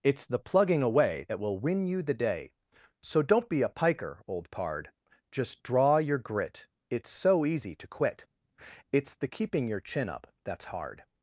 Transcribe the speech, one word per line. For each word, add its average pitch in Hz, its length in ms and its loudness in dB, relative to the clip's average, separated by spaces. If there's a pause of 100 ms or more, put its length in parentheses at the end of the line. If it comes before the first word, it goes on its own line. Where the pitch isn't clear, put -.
It's 139 220 2
the 123 140 -2
plugging 180 420 2
away 113 460 2
that 98 140 -6
will 101 180 -2
win 185 260 -2
you 180 180 -4
the 143 100 -2
day, 110 400 -2 (500)
So - 180 0
don't 214 280 2
be 143 140 2
a 110 60 2
piker, 160 600 -2
old 90 200 -6
pard; 78 420 -6 (380)
Just - 340 -6
draw 135 340 4
your 147 220 0
grit; 104 500 -6 (200)
it's 117 200 -4
so 180 360 4
easy 131 300 -2
to - 120 -18
quit - 380 -2 (680)
It's 139 220 2
the - 120 -4
keeping 165 400 -4
your 104 140 -4
chin 127 280 -6
up - 240 -12 (120)
that's 92 200 -8
hard. 73 380 -10 (200)